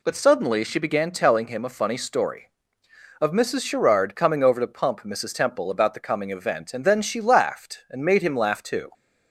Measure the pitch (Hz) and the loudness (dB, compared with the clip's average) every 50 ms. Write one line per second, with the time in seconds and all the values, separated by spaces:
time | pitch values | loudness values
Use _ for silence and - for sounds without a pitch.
0 | _ 165 160 - - 277 294 262 202 127 113 107 113 - - 170 156 156 151 147 | _ -4 -6 2 4 4 4 4 2 0 0 0 -2 -2 -4 -4 -4 -2 -2 -2
1 | 160 170 175 - 175 143 117 113 113 107 117 107 120 127 - - 110 101 120 131 | -2 -2 -2 2 4 4 4 4 0 -4 -8 -8 -8 -8 -4 -4 -2 -2 -2 -6
2 | - - - 135 101 78 - - - _ _ _ _ _ _ _ _ _ _ - | -8 -4 -2 -2 -2 -2 -4 -10 -18 _ _ _ _ _ _ _ _ _ _ -20
3 | - - - _ 156 156 165 214 247 247 - 262 - - - 262 196 123 107 98 | -20 -20 -4 _ -2 0 2 0 0 0 -2 -6 -6 -4 -2 2 4 4 4 4
4 | 95 98 - - 170 160 160 147 135 131 120 120 120 - - - 160 139 113 - | 2 -2 -2 0 0 0 2 4 4 4 4 2 -4 -6 -4 -2 -2 -2 -2 -4
5 | - 104 101 - - 104 - - 139 120 - - 87 92 95 95 107 107 - - | -10 -12 -10 -10 -10 -10 -4 -2 -2 -2 -2 -4 -6 -4 0 2 2 0 0 -6
6 | - - 117 104 101 98 98 92 90 113 127 165 165 - - 127 131 190 208 214 | -6 -6 -6 -4 -4 -8 -8 -4 -4 -4 -4 -4 -8 -10 -12 -2 2 2 2 2
7 | 208 - - 233 208 226 254 185 98 71 65 - - _ - - _ _ - 127 | 0 -4 -6 -4 2 4 4 6 4 2 -4 -12 -16 _ -20 -20 _ _ -10 -4
8 | 143 175 196 196 170 170 143 123 110 104 104 - _ - 131 95 71 69 - _ | 0 2 2 2 2 0 0 0 0 0 0 -2 _ -6 -6 -6 -6 -8 -18 _
9 | _ _ _ _ _ _ | _ _ _ _ _ _